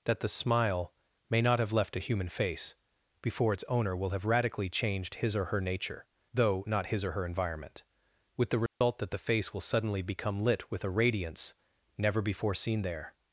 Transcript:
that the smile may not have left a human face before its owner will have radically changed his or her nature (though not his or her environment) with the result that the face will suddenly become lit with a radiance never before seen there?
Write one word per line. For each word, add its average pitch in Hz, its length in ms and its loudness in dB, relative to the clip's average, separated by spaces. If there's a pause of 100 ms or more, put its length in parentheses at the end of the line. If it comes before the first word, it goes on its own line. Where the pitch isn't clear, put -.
that 113 160 0
the 110 60 0
smile 107 640 2 (360)
may 117 120 4
not 120 180 4
have 110 140 0
left 110 220 2
a 90 60 -2
human 98 280 0
face - 460 -2 (460)
before 113 320 0
its - 140 -2
owner 110 280 2
will 92 160 -2
have 95 140 -2
radically 113 440 2
changed 98 460 -2
his 107 200 0
or 98 100 0
her 101 160 -2
nature - 440 -4 (280)
(though 104 320 2
not 104 220 0
his 104 160 0
or 95 80 -2
her 90 140 -4
environment) 87 580 -4 (540)
with 120 120 0
the 120 100 2
result 120 400 0
that - 120 -6
the 101 60 -6
face 110 360 0
will 95 80 -4
suddenly 107 400 0
become 98 380 -4
lit 107 320 0
with 104 140 -4
a 98 40 -2
radiance 101 640 0 (440)
never 104 240 2
before 101 320 0
seen 110 280 2
there? 82 320 -6 (200)